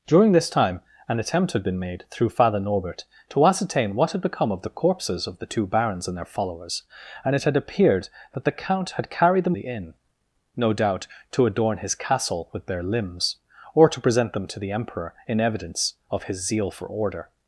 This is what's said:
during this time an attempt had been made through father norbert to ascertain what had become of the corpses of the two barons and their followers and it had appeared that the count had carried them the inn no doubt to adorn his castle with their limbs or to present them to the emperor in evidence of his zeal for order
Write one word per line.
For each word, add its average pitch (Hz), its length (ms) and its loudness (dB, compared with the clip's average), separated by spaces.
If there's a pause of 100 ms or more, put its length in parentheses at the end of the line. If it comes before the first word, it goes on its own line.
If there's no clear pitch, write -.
during 202 240 6
this 165 180 4
time 104 320 0 (260)
an 117 120 0
attempt 180 340 0
had 101 100 0
been 92 160 -2
made 90 300 -8
through 113 200 0
father 110 300 4
norbert 98 460 -4 (240)
to 139 160 4
ascertain 160 500 2
what 143 160 2
had 190 100 -4
become 156 300 -2
of 95 100 -4
the - 80 -8
corpses 160 580 -2
of 90 120 -12
the - 60 -10
two 110 200 -2
barons 104 420 -2
and 90 100 -6
their 82 80 -8
followers 87 580 -6 (400)
and 135 120 0
it - 80 -2
had 143 120 0
appeared 139 540 2 (240)
that 131 100 -8
the - 80 2
count 190 400 -4
had - 180 -6
carried 180 340 4
them 180 140 0
the 175 140 -2
inn 101 280 -8 (600)
no 117 160 2
doubt 101 340 0 (260)
to 127 140 4
adorn 110 320 0
his 95 160 -6
castle - 580 -4
with 95 140 -10
their 90 160 -4
limbs 92 540 -4 (380)
or 156 140 10
to 143 120 -2
present 120 340 2
them 98 120 -4
to - 140 -12
the 98 120 -6
emperor 101 420 -6 (120)
in 110 140 0
evidence 104 540 -2 (160)
of - 140 -4
his 92 220 -6
zeal 107 240 -2
for - 160 -12
order 98 440 -6 (160)